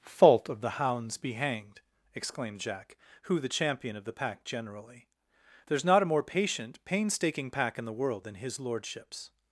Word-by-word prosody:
'Fault -, -, +8 dB
of -, -, -6 dB
the -, -, -2 dB
hounds 120 Hz, -3 st, -1 dB
be 130 Hz, 0 st, -5 dB
hanged!' 110 Hz, -6 st, -4 dB, 0.3 s
exclaimed 105 Hz, -4 st, -6 dB
Jack, -, -, -7 dB, 0.3 s
who 180 Hz, -3 st, +1 dB
the 130 Hz, -, -3 dB
champion 130 Hz, -4 st, -1 dB
of 105 Hz, -1 st, -12 dB
the 115 Hz, -, -7 dB
pack 130 Hz, -7 st, -5 dB
generally. 115 Hz, 0 st, -9 dB, 0.6 s
'There's 150 Hz, -1 st, 0 dB
not 185 Hz, +3 st, +8 dB
a -, -, +3 dB
more 155 Hz, -3 st, +2 dB
patient, 175 Hz, -, -1 dB
painstaking 175 Hz, -8 st, 0 dB
pack 125 Hz, -3 st, -1 dB
in 120 Hz, -, -6 dB
the 110 Hz, -, -6 dB
world 115 Hz, -4 st, -3 dB
than 105 Hz, -2 st, -12 dB
his 130 Hz, +5 st, -7 dB
lordship's.' 120 Hz, -4 st, -7 dB
125 Hz, 175 wpm, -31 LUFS, 110-145 Hz, 0.6 s, Fault